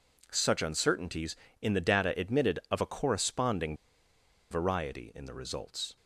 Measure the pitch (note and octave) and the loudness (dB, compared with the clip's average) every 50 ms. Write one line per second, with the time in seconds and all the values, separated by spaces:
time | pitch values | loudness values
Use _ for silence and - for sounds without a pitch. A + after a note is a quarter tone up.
0 | _ _ _ _ - - - - - C3 G#2+ - G2 D#2+ D#2+ - - - - - | _ _ _ _ -20 -6 -4 0 2 2 2 2 0 -2 -2 2 2 2 2 2
1 | F2+ F2 - D#2+ D#2+ D#2 - - - - _ _ - A2 G2+ F#2+ E2+ G#2+ G2+ G2 | -4 -6 -4 -4 -6 -6 -8 -12 -16 -20 _ _ 0 2 2 2 4 4 4 4
2 | F#2 F2+ - - F#2 G2 A#2 C#3+ C#3 G#2 E2 - - _ G2+ - G2 - - - | 4 2 0 0 -2 2 2 4 4 4 2 0 -2 _ 0 0 0 -4 -2 -2
3 | - C#3 G#2+ F#2 - - - - B2+ B2 A2 F2 D#2+ D#2 D#2 - _ _ _ _ | 0 0 2 2 0 -2 0 0 0 0 2 0 -2 -4 -4 -8 _ _ _ _
4 | _ _ _ _ _ _ _ _ _ _ - E2 E2 F#2 F#2 F2+ D#2 C#2 C2 C2+ | _ _ _ _ _ _ _ _ _ _ -4 0 0 2 0 0 -2 -4 -6 -8
5 | A#1 A1 - - C#2 B1+ B1+ C2 - - - C2+ - - - - - - - _ | -12 -12 -14 -12 -12 -10 -10 -10 -8 -8 -8 -8 -8 -8 -8 -8 -8 -8 -10 _
6 | _ | _